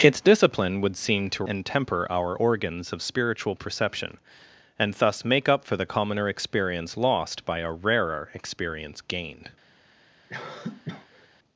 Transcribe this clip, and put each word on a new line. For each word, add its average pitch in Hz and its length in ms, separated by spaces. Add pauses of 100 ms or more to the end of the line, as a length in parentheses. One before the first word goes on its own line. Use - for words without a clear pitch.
Its 147 160
discipline 107 640
would 98 160
seem 98 320
to - 140
and 98 240
temper 98 420
our 90 260
organs 95 600
of 87 100
spiritual 113 540
perception, - 640 (600)
and 104 160
thus - 300
make 127 240
up 139 160
for - 120
the 92 100
commoner 104 420
experience 90 680
lost 113 480
by 82 140
a 82 140
rarer 85 600
experience 80 680
gained. 85 500 (2000)